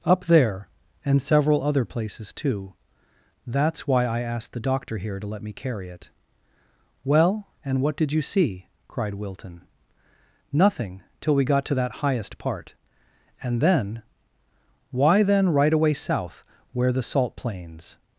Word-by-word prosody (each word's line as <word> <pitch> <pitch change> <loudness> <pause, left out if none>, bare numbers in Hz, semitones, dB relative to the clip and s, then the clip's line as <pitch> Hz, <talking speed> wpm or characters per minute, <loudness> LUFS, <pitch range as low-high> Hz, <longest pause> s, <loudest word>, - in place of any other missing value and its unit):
"Up 180 0 +3
there, 125 - +4 0.4
and 140 0 +4
several 150 +1 +4
other 145 -3 +2
places 110 -2 -7
too. 100 -10 -3 0.7
That's 150 +6 -1
why 125 -3 +3
I 120 0 -1
asked 120 -1 -5
the 120 - -5
doctor 130 -2 -2
here 100 0 -6
to 105 - -8
let 105 0 -7
me 105 0 -8
carry 105 -5 -6
it." 90 0 -16 0.9
"Well, 175 +9 +3 0.2
and 130 -2 -1
what 150 +1 0
did 155 -3 0
you 155 0 +1
see?" 135 - 0 0.2
cried 105 -4 -4
Wilton. 95 -3 -10 0.8
"Nothing, 125 - +2 0.2
till 150 - +2
we 140 -1 +3
got 140 +1 +2
to - - 0
that 125 -2 -2
highest 130 -8 -2
part." - - -6 0.7
"And 120 -1 -2
then?" 115 - +2 0.9
"Why 150 +11 +5
then, 200 -2 +4
right 150 +1 +4
away 155 -1 +4
south 140 - -3 0.3
where 125 0 +1
the 130 - 0
salt 125 0 0
plains 85 -9 -9
130 Hz, 150 wpm, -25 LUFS, 110-150 Hz, 0.9 s, Why